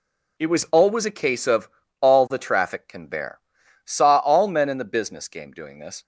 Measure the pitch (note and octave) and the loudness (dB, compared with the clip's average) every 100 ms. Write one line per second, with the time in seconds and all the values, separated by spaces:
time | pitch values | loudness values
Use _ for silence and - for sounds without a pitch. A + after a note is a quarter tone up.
0 | _ _ _ _ D#3+ E3+ - D#3+ G3+ A3+ | _ _ _ _ -2 -2 2 4 4 2
1 | G#3 G3+ D3 A#2+ - A2+ - _ _ _ | -6 -4 -4 -2 0 0 -2 _ _ _
2 | C3 C3 B2+ C3 - G#2 F2+ - - F#2+ | 4 6 4 -2 -2 -2 -2 -6 -14 -18
3 | D2+ D#2 C#2 - _ _ _ _ - - | -10 -10 -10 -14 _ _ _ _ -12 2
4 | D3 C#3+ C#3 D#3+ G#3 D#3+ C#3+ C3 G#2+ A#2 | 4 4 2 2 2 0 -2 -4 -4 -4
5 | G2 D#2 - E2+ C#2+ C2+ D2+ C#2+ E2 - | -4 -12 -14 -14 -16 -16 -16 -16 -16 -16